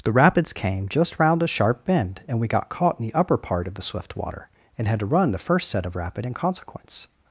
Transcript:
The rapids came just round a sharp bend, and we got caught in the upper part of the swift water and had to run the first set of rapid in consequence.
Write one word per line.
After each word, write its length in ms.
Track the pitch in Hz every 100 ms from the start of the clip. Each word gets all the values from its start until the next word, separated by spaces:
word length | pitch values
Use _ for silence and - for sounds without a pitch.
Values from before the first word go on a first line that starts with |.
The 80 | 110
rapids 400 | 113 160 180 160
came 360 | - 95 98 98
just 320 | 143 170 -
round 240 | 160 165
a 40 | 165
sharp 380 | - 107 240
bend, 360 | - 180 95 95 -
and 120 | 117
we 80 | 113
got 220 | 107 -
caught 300 | - 175 -
in 60 |
the 80 | 113
upper 240 | 156 - -
part 300 | - 90 87
of 80 |
the 60 | 98
swift 320 | - - -
water 340 | - - - - _ _ -
and 100 | 110
had 120 | 110
to 60 |
run 260 | 101 160 175
the 60 | 92
first 320 | - 175 -
set 160 | 101
of 100 | 90
rapid 300 | 90 87 -
in 80 | 120
consequence. 760 | 120 180 180 - - - - - _ _